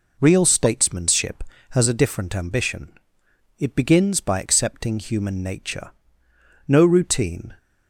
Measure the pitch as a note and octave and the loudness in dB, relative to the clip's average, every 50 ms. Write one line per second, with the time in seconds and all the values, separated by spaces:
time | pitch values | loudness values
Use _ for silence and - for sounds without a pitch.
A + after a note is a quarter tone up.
0 | _ _ _ _ C3+ D3+ F3 F#3 F3+ - - - - A#2 A2+ - - - - F2 | _ _ _ _ 4 4 6 6 4 2 2 2 0 0 0 0 -4 -4 -4 -4
1 | E2+ - - - - F#2 - _ - - - _ _ _ - C3 A#2 B2 A#2+ A2+ | -2 -2 -2 -2 -4 -6 -10 _ -14 -14 -14 _ _ _ 0 0 2 2 2 0
2 | D3 - - - F#2+ E2+ - G2 F2 F2 F#2 B2+ A#2 - - F2+ - - _ _ | 0 0 0 -8 -8 -6 -6 -6 -6 -4 -4 -4 -4 -4 -8 -10 -16 -18 _ _
3 | _ _ _ _ _ _ _ _ _ _ _ _ C#3+ A#2+ _ - B2 - D#3+ F3 | _ _ _ _ _ _ _ _ _ _ _ _ -6 -4 _ -4 2 4 4 4
4 | G3 G3+ G3 - _ - F#2+ F#2+ - - - - B2 A2+ - - - A#2 A2 G#2+ | 4 2 -2 -4 _ -2 -4 -4 -2 0 0 0 0 -2 -6 -6 -6 -6 -6 -6
5 | - - A2+ G#2+ G2+ G2+ G2 F#2 F#2 F#2+ F#2+ - _ - - - - - _ _ | -6 -4 -4 -4 -4 -4 -6 -6 -6 -8 -10 -10 _ -12 -10 -10 -14 -16 _ _
6 | _ _ _ _ _ _ _ _ _ _ _ _ _ - C3+ D3 E3+ F3 E3+ F3+ | _ _ _ _ _ _ _ _ _ _ _ _ _ 4 6 6 6 6 6 2
7 | F3+ - - - G#2+ E2+ E2+ F2+ - - - _ _ _ _ _ _ | 2 2 -2 -2 -2 -4 -6 -10 -14 -16 -20 _ _ _ _ _ _